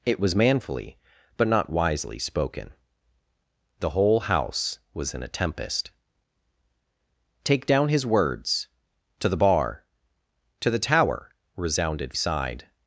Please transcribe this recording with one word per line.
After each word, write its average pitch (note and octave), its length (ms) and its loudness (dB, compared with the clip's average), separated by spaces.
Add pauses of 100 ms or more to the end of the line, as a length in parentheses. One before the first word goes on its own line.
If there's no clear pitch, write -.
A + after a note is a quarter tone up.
It A#2+ 140 0
was F#2 160 0
manfully, G#2 600 0 (400)
but A2 100 4
not A2 220 2
wisely, D#2 500 0
spoken. - 520 -4 (1080)
The E2 120 -2
whole G2+ 300 4
House - 580 -2 (140)
was C#2+ 200 -6
in B1 100 -6
a B1+ 40 -8
tempest. - 640 -6 (1500)
"Take C#3 220 2
down C#3+ 240 2
his D3 160 0
words," E2+ 600 0 (520)
"To G#2 100 2
the F2+ 80 2
bar," D#2+ 480 2 (760)
"To - 100 0
the A2+ 100 0
Tower," C3 540 0 (220)
resounded D#2 600 -2
side. C2+ 540 -4 (180)